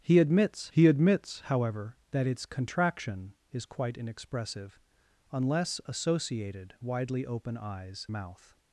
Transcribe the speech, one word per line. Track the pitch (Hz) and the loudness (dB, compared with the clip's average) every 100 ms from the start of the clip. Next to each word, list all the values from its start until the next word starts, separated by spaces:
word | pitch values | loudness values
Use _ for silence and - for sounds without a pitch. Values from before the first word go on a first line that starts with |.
He | - 170 | 8 6
admits | 156 180 214 - - | 8 4 2 -2 0
he | - 160 | 6 8
admits, | 139 175 202 - - - | 8 6 4 0 -16 -2
however, | 131 117 107 104 - _ | 0 0 -4 -10 -16 _
that | 139 131 | -2 0
its | 127 - | -2 -6
contraction | - 123 - 175 - - 95 95 _ _ | -6 -4 0 0 -2 -8 -8 -10 _ _
is | 127 - | -10 -8
quite | - 123 123 | -6 -6 -4
inexpressive | 117 110 - 127 110 104 98 _ _ _ _ _ _ | -10 -10 -8 -8 -6 -10 -14 _ _ _ _ _ _
unless | 135 127 160 180 - - | -2 0 0 -2 -6 -10
associated | 123 165 170 - 117 101 95 92 - | -4 0 -2 -2 -6 -6 -10 -16 -12
widely | 123 123 127 127 127 | -6 -4 -4 -4 -4
open | 117 120 117 | -6 -6 -8
eyes | 104 95 92 95 - | -8 -10 -12 -12 -8
mouth. | 107 92 95 - _ _ | -8 -8 -14 -20 _ _